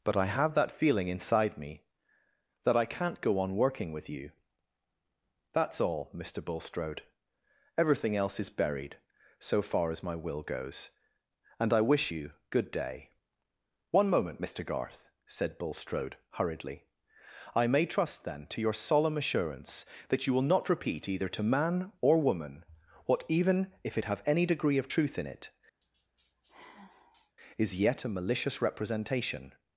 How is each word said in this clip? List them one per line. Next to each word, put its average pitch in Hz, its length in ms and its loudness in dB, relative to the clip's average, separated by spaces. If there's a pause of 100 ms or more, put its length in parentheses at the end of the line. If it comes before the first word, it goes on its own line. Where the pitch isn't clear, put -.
But 101 140 2
I 95 80 4
have 139 300 0
that 147 160 2
feeling 110 380 2
inside 104 500 2
me, 76 260 -12 (800)
that 120 120 4
I 117 100 4
can't - 360 -6
go 104 160 2
on 95 180 -2
working 110 360 0
with 78 160 -8
you. 73 240 -10 (1200)
That's 160 280 0
all, 82 340 0
Mister 87 260 -4
Bulstrode. 80 640 -6 (760)
Everything 143 380 2
else 98 240 0
is 101 100 -2
buried, 71 480 -2 (420)
so 107 220 2
far 87 300 0
as 80 120 -6
my 85 120 -4
will 78 260 -6
goes. 67 480 -6 (680)
And 113 160 2
I 110 80 4
wish 131 320 2
you 76 220 -8 (180)
good 117 180 0
day." 67 400 -6 (800)
"One 202 180 4
moment, 104 320 0
Mister 90 220 -4
Garth!" - 480 -6 (160)
said - 320 -2
Bulstrode, 76 600 -6 (160)
hurriedly. 78 520 -6 (680)
"I 120 100 4
may 143 220 4
trust - 360 0
then 76 260 -10
to - 120 -4
your 110 120 2
solemn 156 440 2
assurance 82 680 -2 (260)
that - 180 0
you 131 60 2
will 131 120 4
not 180 240 2
repeat 98 400 -2
either 95 200 0
to - 140 -2
man 165 480 0 (100)
or 156 200 6
woman 82 440 -2 (400)
what, 127 220 2
even 185 460 2 (100)
if - 140 -2
it 110 80 -2
have 104 220 -2
any 170 180 4
degree 151 320 2
of 131 140 -2
truth 151 280 0
in 76 100 -4
it, - 240 -10 (2000)
is 98 200 0
yet 104 260 2
a 120 60 -2
malicious 104 520 -2
representation?" 107 920 -2 (220)